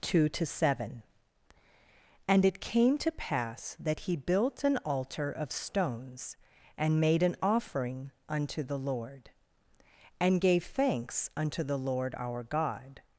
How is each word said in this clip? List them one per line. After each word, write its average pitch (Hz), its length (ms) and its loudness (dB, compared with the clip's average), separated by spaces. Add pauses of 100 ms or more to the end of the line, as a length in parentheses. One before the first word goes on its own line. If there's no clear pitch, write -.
Two 156 280 4
to - 160 -2
seven 123 580 -2 (1200)
And 190 160 6
it 190 160 4
came 240 380 2
to - 140 0
pass - 680 -6
that 208 220 -2
he 180 140 0
built 190 480 0
an 277 140 4
altar 143 540 -4
of - 200 -6
stones, 127 880 -4 (400)
and 156 240 4
made 160 200 4
an 175 200 2
offering 135 680 -2 (180)
unto 147 340 -2
the 139 160 -4
Lord, 131 520 -6 (840)
and 185 220 4
gave 180 240 4
thanks 165 720 -2
unto 151 280 0
the 139 140 0
Lord 131 400 -2
our 123 260 -4
God. 131 580 -4 (160)